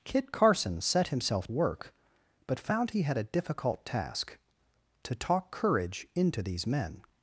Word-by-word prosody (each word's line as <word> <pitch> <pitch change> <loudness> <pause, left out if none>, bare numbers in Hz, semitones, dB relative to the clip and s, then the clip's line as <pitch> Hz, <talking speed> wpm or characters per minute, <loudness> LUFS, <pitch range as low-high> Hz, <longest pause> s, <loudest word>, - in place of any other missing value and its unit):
Kit 265 +1 -1
Carson 175 - +5
set 180 - +3
himself 115 - 0
work, - - -1 0.5
but 130 - -2
found 230 +2 0
he 205 -4 0
had 140 -4 0
a 110 - 0
difficult 165 - -2
task - - -4 0.7
to - - -4
talk 185 +9 0
courage 95 - 0
into 175 -10 +2
these 90 -2 -4
men. 120 - -2
150 Hz, 150 wpm, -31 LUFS, -, 0.7 s, Carson